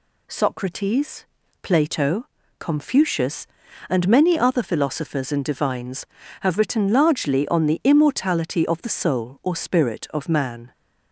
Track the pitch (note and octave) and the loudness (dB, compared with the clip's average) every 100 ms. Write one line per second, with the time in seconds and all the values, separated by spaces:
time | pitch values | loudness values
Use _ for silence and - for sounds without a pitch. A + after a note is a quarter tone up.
0 | _ _ _ - A3 - F#3 - G3+ B3 | _ _ _ -2 -2 0 -6 -4 -2 0
1 | D4 - _ _ _ _ - E3+ D3+ - | -2 -10 _ _ _ _ 0 0 2 0
2 | C#3+ F#3+ - _ _ _ - D3+ - C4 | 0 -2 -6 _ _ _ -4 -4 0 2
3 | D#4 - C3 - - _ _ - - F#3 | 2 0 -4 -4 -18 _ _ -20 -4 0
4 | F3 A#3+ E4+ E4+ B3 B3+ - D3+ C#3 - | 4 4 4 4 2 0 -2 0 -2 -2
5 | A#2 C#3 C3 C#3+ C#3 C#3 C#3 B2+ B2 B2+ | -6 -4 -2 -2 -2 -2 -2 -2 -8 -12
6 | - _ - - F#3+ F3 G#3+ A3+ G3 A#3 | -14 _ -20 -4 -2 0 0 0 2 4
7 | D#4+ C#4 - C3+ D3 E3 D3+ D#3+ C4+ D4 | 4 2 0 0 0 0 2 2 4 6
8 | D4+ - F#3+ E3+ E3 E3+ D#3+ E3 A3 - | 4 2 -2 -2 -2 -2 0 -2 -4 -4
9 | E3+ B2+ A#2 C3+ F#3 E3 - F3 B2+ G#2+ | -2 -2 -4 -6 -6 -6 0 0 2 -2
10 | - D3 E3+ D#3+ C3 A#2 A#2+ _ _ _ | -6 -6 -2 -2 -2 -8 -16 _ _ _
11 | _ | _